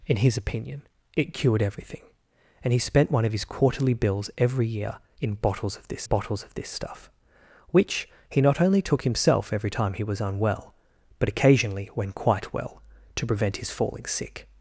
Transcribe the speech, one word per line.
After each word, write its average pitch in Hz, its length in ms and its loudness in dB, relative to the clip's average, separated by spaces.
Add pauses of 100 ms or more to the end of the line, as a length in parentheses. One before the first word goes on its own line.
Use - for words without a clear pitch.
In 131 100 2
his 117 200 4
opinion, 120 460 -6 (320)
it - 180 -2
cured 110 280 2
everything, - 400 -6 (640)
and 123 100 2
he 123 60 2
spent - 320 2
one 117 140 2
of 110 60 2
his 107 140 -4
quarterly 131 480 2
bills 101 440 0
every 123 300 2
year 104 280 -6 (240)
in 110 160 -2
bottles 101 420 -2
of - 100 -20
this - 160 -8
bottles 104 400 -2
of - 100 -20
this - 160 -8
stuff; - 420 -12 (600)
which - 380 0 (200)
he - 120 2
not 139 200 4
only 190 220 4
took - 220 0
himself 117 480 2
every 104 180 -2
time 98 240 -2
he 110 80 -6
was 104 180 -4
unwell, 101 540 -2 (440)
but - 100 2
occasionally 107 640 4
when 98 180 -2
quite - 400 0
well, - 300 -8 (320)
to - 120 -4
prevent 104 320 0
his - 120 -8
falling 117 340 -4
sick. - 420 -8 (140)